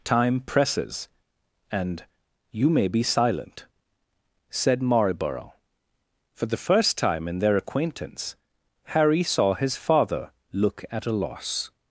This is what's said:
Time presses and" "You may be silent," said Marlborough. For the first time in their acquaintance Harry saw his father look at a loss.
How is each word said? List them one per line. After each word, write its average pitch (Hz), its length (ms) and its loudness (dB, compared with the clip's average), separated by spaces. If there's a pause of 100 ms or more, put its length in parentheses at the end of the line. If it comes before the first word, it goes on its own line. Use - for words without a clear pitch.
Time 123 380 2
presses - 680 0 (640)
and" 90 320 -4 (480)
"You 117 180 0
may 131 180 2
be 104 140 0
silent," 117 640 -2 (840)
said 127 320 0
Marlborough. 95 720 0 (800)
For - 120 -4
the 110 120 -4
first - 400 0
time 82 300 -2
in 87 120 -4
their 104 180 4
acquaintance - 760 -6 (500)
Harry 156 380 2
saw 98 300 2
his 135 220 -2
father 113 560 0 (200)
look 98 400 -2
at 113 140 -6
a 120 60 -2
loss. - 600 -6 (180)